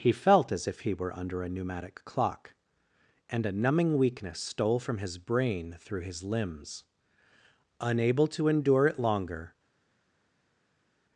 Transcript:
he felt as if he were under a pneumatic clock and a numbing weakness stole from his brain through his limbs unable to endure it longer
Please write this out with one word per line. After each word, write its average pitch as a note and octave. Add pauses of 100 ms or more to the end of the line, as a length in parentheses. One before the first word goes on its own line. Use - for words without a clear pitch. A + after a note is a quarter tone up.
he B2
felt F#3+
as F#2+
if G2
he G2+
were F2+
under F2+
a F2
pneumatic F#2
clock - (760)
and A#2
a G#2
numbing C#3+
weakness G#2
stole A2+
from B2
his F2+
brain F#2+
through F#2+
his F2
limbs F#2+ (960)
unable A#2+
to D3+
endure C#3
it D#3
longer F#2 (1600)